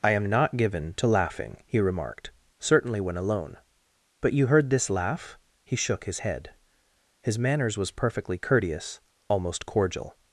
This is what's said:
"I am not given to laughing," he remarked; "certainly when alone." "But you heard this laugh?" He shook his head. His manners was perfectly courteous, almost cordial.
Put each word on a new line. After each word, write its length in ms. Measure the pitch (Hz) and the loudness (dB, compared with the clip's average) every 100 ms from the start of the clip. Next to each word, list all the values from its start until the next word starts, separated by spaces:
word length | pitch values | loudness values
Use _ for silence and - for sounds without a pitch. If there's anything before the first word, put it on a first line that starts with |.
"I 80 | 107 | 4
am 140 | 104 | 2
not 320 | 101 113 151 123 | 2 2 2 2
given 380 | 110 90 78 | 0 0 -6
to 100 | - | 0
laughing," 520 | 120 104 87 - 55 - _ | 2 4 2 -4 -10 -12 _
he 120 | 113 | 0
remarked; 520 | 95 90 65 - - - _ _ | 0 -2 -6 -10 -16 -18 _ _
"certainly 400 | - 156 120 107 | 4 4 4 -2
when 180 | 92 87 | -2 -2
alone." 400 | 95 107 78 - _ _ _ _ _ _ | -2 -2 -4 -14 _ _ _ _ _ _
"But 140 | - | 0
you 140 | 143 127 | 2 6
heard 220 | 151 139 | 4 4
this 180 | 131 - | 0 2
laugh?" 480 | 95 90 160 - - _ _ | 0 -2 -4 -10 -20 _ _
He 120 | _ | _
shook 300 | 123 - 101 | -4 -2 -2
his 140 | - 87 | -4 -6
head. 340 | 107 71 - - _ _ _ _ _ _ | -4 -6 -8 -20 _ _ _ _ _ _
His 160 | - 110 | -4 0
manners 400 | 127 147 117 101 | 0 0 0 -2
was 140 | 95 | -4
perfectly 460 | - 120 104 - 90 | 0 -2 -2 -4 -6
courteous, 640 | - 127 90 78 - - _ _ _ | 0 0 0 -4 -8 -14 _ _ _
almost 380 | 101 90 - | -2 0 -6
cordial. 500 | - 110 95 - - - _ | -2 0 0 -2 -10 -16 _